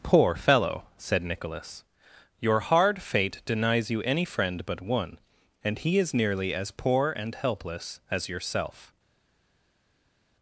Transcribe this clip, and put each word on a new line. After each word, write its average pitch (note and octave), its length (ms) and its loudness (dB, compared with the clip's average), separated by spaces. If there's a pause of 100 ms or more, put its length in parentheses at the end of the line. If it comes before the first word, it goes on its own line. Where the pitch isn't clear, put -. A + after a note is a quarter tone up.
'Poor A2 320 6
fellow!' F2+ 500 2 (120)
said - 240 0
Nicholas, E2 640 -8 (560)
'your A2 200 2
hard F#3 420 4
fate G2 440 0
denies A2+ 460 0
you A2 100 0
any C#3+ 240 0
friend F#2 400 -2
but F2+ 160 -6
one, G2 380 -4 (440)
and G#2+ 160 -2
he F3+ 200 0
is F3 140 -2
nearly G2 400 0
as F#2+ 180 -6
poor C3+ 400 0
and A2 240 -8
helpless F#2 640 -6 (100)
as F#2 200 -4
yourself. - 640 -6 (1500)